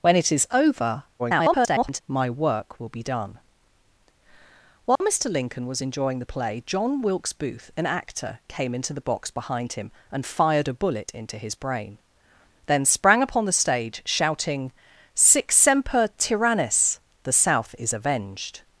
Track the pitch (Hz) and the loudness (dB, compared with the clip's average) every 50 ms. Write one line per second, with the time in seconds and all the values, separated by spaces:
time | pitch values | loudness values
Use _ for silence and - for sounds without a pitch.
0 | - 175 180 180 156 - 160 143 - - - 254 302 311 269 - 120 117 110 139 | 6 6 6 6 4 4 2 2 2 2 2 4 4 4 4 2 -2 -2 -2 -4
1 | - _ _ _ 123 120 180 160 165 220 370 277 240 - 160 175 262 - 135 - | -8 _ _ _ -2 0 2 4 4 4 4 4 2 2 2 0 0 -2 -4 -10
2 | _ - 139 131 131 123 120 139 160 151 113 107 - _ - _ 117 110 - 117 | _ -4 -2 0 0 -2 -2 0 0 0 0 -2 -4 _ -14 _ -14 -10 -10 -8
3 | 110 - 131 117 104 98 110 - _ _ _ _ _ _ _ _ _ _ _ _ | -6 -4 -4 -4 -6 -8 -12 -20 _ _ _ _ _ _ _ _ _ _ _ _
4 | _ _ _ _ _ _ - - - - - _ _ _ _ _ _ - 254 - | _ _ _ _ _ _ -20 -20 -20 -20 -20 _ _ _ _ _ _ 2 2 2
5 | 381 427 403 - - 254 180 139 127 123 - 131 123 123 131 127 131 135 127 143 | 2 0 0 0 -2 -2 -2 -2 -2 -4 -6 -8 -8 -6 -6 -6 -6 -6 -4 -2
6 | 135 135 131 127 123 - - 139 120 117 104 120 - - 185 190 220 254 285 277 | -2 -2 -2 -4 -8 -8 -6 -4 -4 -4 -4 -6 -6 -4 -2 -2 0 -2 -2 0
7 | 233 202 190 180 - - - _ 147 127 117 131 - - - - 170 147 143 - | 0 0 -2 -2 -4 -8 -8 _ -6 -6 -6 -10 -16 -12 -6 -4 -4 -2 -2 -4
8 | - - - - - 104 104 - _ - - - 135 123 120 123 131 - 147 139 | -6 -10 -12 -10 -10 -10 -10 -12 _ -14 -6 -4 -4 -4 -4 -4 -6 -6 -8 -6
9 | - 127 117 - - - _ 123 113 - 131 120 123 117 - 117 101 110 - - | -4 -4 -4 -4 -4 -8 _ -8 -6 -4 -4 -4 -4 -6 -8 -10 -10 -12 -16 -20
10 | _ _ - 139 127 - - - 160 156 156 147 143 139 127 - 202 185 131 107 | _ _ -8 -8 -8 -6 0 2 4 4 4 2 0 -2 -4 -2 -2 -2 -2 -4
11 | 98 - - 123 110 - - 104 - 107 - _ - 135 131 113 104 104 101 - | -8 -10 -12 -12 -12 -12 -12 -10 -10 -10 -10 _ -6 -6 -6 -6 -6 -10 -16 -20
12 | _ _ _ _ _ _ _ _ _ _ _ _ _ - 147 143 139 - - - | _ _ _ _ _ _ _ _ _ _ _ _ _ 0 2 2 4 2 0 4
13 | - 196 214 240 269 - - 240 214 190 175 - - 170 131 123 113 113 - - | 6 6 6 6 2 0 0 -2 0 0 0 0 0 0 0 -2 -2 -6 -10 -10
14 | - - - - 165 156 156 - - 165 143 139 131 127 _ _ _ _ - - | -6 -6 -2 0 0 0 0 -2 -4 -4 -4 -4 -6 -8 _ _ _ _ -20 -20
15 | - _ _ - - - - 294 - - - - - 285 269 277 262 - - 247 | -20 _ _ 4 6 6 6 6 4 2 4 6 6 6 6 4 2 2 2 2
16 | 226 208 _ - - - 226 208 226 233 233 202 139 104 - - - - - - | 2 0 _ -4 -2 0 2 2 2 2 2 2 0 0 2 2 2 0 -2 -4
17 | _ _ _ _ _ - - - - 175 151 117 110 - - - 117 - - 107 | _ _ _ _ _ 0 2 2 4 4 2 2 0 -4 -10 -6 -6 -4 -4 -2
18 | 113 143 143 117 101 98 95 - - - - - _ _ _ _ | -2 -2 -2 -2 -4 -8 -10 -12 -12 -12 -12 -16 _ _ _ _